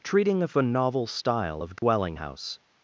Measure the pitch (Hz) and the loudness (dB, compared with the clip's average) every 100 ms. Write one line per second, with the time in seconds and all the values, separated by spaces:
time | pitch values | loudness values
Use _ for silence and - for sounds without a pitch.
0 | - 196 202 190 170 143 127 127 127 131 | 2 2 4 2 2 2 2 2 0 0
1 | 117 - - 117 87 78 85 92 117 110 | -4 -2 0 0 -2 -4 -8 0 2 2
2 | 90 78 76 67 - - _ _ | 0 -4 -10 -10 -12 -14 _ _